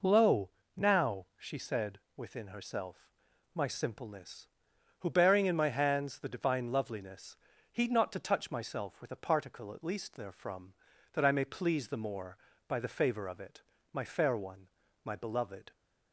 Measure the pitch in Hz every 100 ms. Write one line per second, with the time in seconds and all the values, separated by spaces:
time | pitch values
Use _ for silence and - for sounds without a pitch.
0 | 190 208 220 120 95 _ _ - 202 196
1 | 131 98 - _ - - - 127 107 98
2 | _ - 113 127 101 101 - 113 92 -
3 | _ _ _ _ _ 165 139 - 127 107
4 | 117 101 87 - - _ _ _ _ _
5 | 175 175 180 202 190 165 151 120 143 143
6 | 143 - - 117 139 127 120 135 - 110
7 | 95 95 - - _ _ _ - 240 240
8 | 220 180 - 202 - 127 - 117 101 -
9 | - 127 - 156 123 - 104 107 165 202
10 | - - 101 - - 92 92 _ _ _
11 | _ - 139 139 135 - 170 156 117 120
12 | 110 98 92 92 _ _ _ 127 117 -
13 | 143 107 95 92 95 - _ _ _ 147
14 | 120 - 151 117 95 98 92 _ _ _
15 | 117 104 113 117 104 98 - _ _ _
16 | _